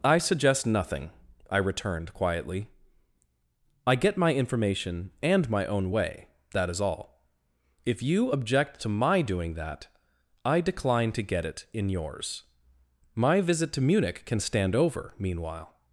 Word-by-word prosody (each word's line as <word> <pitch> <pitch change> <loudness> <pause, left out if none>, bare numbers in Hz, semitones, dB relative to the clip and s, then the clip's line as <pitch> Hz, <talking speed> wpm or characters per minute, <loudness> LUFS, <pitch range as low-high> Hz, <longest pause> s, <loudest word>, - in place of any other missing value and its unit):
"I 155 - +7
suggest 140 -5 +3
nothing," 105 -7 -1 0.4
I 100 - +2
returned 95 -2 -2
quietly. 90 +2 -3 1.2
"I 125 0 +6
get 195 +9 +2
my 170 -3 +4
information 100 -8 -1
and 180 -2 +4
my 100 -3 +1
own 100 -3 -2
way, - - -2 0.2
that 90 -1 0
is 85 - -3
all. 100 -2 -4 0.6
If 120 -1 -1
you 195 - +2
object 140 +2 +1
to - - -4
my 145 - +3
doing 90 - -3
that, 80 -2 -9 0.6
I 160 +4 +4
decline 125 -11 +1
to 115 - -3
get 90 -5 -2
it - - -9
in 105 -3 -2
yours. 90 -5 -5 0.7
My 125 - +4
visit 165 -4 +1
to 140 - -1
Munich 175 +11 +2
can 115 -3 -1
stand 100 -2 +1
over 165 0 +1
meanwhile." 85 -4 -6
110 Hz, 145 wpm, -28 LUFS, 95-145 Hz, 1.2 s, I